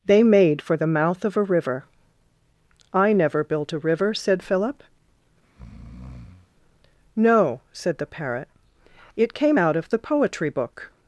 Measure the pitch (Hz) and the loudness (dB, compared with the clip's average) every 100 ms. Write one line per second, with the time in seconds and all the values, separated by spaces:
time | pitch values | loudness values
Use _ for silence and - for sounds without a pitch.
0 | - 208 233 202 175 147 - 156 160 156 | 4 4 6 6 6 2 -2 -2 0 0
1 | 160 180 214 208 196 170 156 127 - _ | 0 -2 -4 -4 0 -2 -2 -8 -10 _
2 | _ _ _ _ _ _ _ _ _ 185 | _ _ _ _ _ _ _ _ _ 0
3 | 202 208 151 151 151 156 147 160 160 160 | 2 2 2 -2 -2 -4 -4 -4 -2 -2
4 | 202 214 - 185 - 190 220 - _ _ | -2 -2 -2 -2 0 -2 -2 -6 _ _
5 | _ _ _ _ _ _ 57 55 57 60 | _ _ _ _ _ _ -20 -20 -20 -18
6 | 64 60 60 90 _ _ _ _ _ _ | -18 -18 -20 -20 _ _ _ _ _ _
7 | _ - 226 226 160 120 _ - 185 147 | _ 0 4 4 2 -2 _ -6 -6 -4
8 | 147 - 143 123 151 _ _ _ _ - | -8 -8 -6 -6 -8 _ _ _ _ -20
9 | - - 226 - 294 285 165 160 - 226 | -16 -4 -4 0 2 2 2 0 -2 -6
10 | - 294 254 - 151 135 117 - - _ | -2 0 0 -2 -6 -4 -6 -10 -20 _